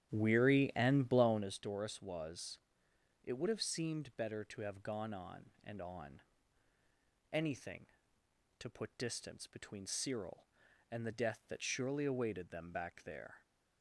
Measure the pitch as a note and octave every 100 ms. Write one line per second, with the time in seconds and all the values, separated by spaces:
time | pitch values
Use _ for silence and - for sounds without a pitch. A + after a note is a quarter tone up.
0 | _ G#2+ A2 A2+ C3 C#3 C#3 - B2 C#3
1 | B2 B2+ A#2 A2 G2 - G#2+ G2+ G#2 -
2 | F#2+ F2 D#2+ F2 - - _ _ _ _
3 | _ _ - B2 F3+ G#3+ - - D#3+ D#3
4 | C3+ - A2 A2 G#2 - G#2 G2 G#2 G#2+
5 | A2 G2+ F2+ F2+ - _ - G#2 F2 F2+
6 | C#2+ C#2 _ _ _ _ _ _ _ _
7 | _ _ _ D3+ D#3+ B2 - F2 - _
8 | _ _ _ _ _ _ A#2+ - A2 -
9 | A#2+ - G2 F2 - - - G#2 F#2+ -
10 | C#3+ A#2+ F2+ - _ _ - _ _ A#2
11 | A2+ A2+ A2+ A2 _ - - - B2+ C#3+
12 | C#3+ B2+ A2+ F#2 F2+ E2+ E2+ F2 E2+ -
13 | - D2 - - _ _ _ _